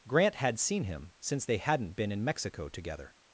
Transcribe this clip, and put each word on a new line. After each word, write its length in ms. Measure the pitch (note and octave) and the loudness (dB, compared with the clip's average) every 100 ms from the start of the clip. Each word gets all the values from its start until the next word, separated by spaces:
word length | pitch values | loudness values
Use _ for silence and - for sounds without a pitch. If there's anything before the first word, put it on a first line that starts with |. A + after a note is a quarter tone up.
| A2 | 4
Grant 280 | C#3+ G3+ | 6 6
had 240 | - C3+ A2+ | 4 0 2
seen 260 | - G3+ | 0 0
him 280 | G#2 D2+ E2 _ | -2 -4 -8 _
since 260 | - C#3+ | -2 -2
they 140 | - G#2+ | 0 0
hadn't 380 | D3 D3+ F#2 F#2+ | 2 2 0 -2
been 160 | G#2 | -2
in 120 | G#2 | 0
Mexico 460 | B2 E3 - - D2 | -2 -2 -6 -6 -8
together. 460 | - E2 D2+ C#2+ _ _ | -8 -8 -8 -12 _ _